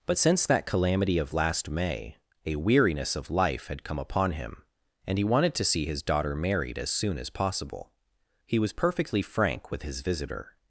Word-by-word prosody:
But 175 - +1
since 175 +2 +5
that 140 - +3
calamity 95 -1 +2
of 75 -3 -2
last 80 +1 0
May 85 +3 -4 0.3
a 80 - -3
weariness 80 - +3
of - - -8
life - - +1
had - - -8
come 75 - -6
upon 95 +7 0
him, 70 -6 -9 0.4
and 95 +1 -1
he - - +2
wanted 130 +10 +4
to - - 0
see 85 -4 +3
his 75 -3 -4
daughter 75 -2 0
married 80 -6 -2
as - - -3
soon 100 -9 0
as 60 - -7
possible. 95 0 -4 0.6
He 115 - +1
was 110 -1 +1
perfectly 170 - 0
frank - - -1
with - - -7
his 70 -3 -6
visitor. 75 -2 -5
90 Hz, 190 wpm, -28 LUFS, 75-105 Hz, 0.6 s, since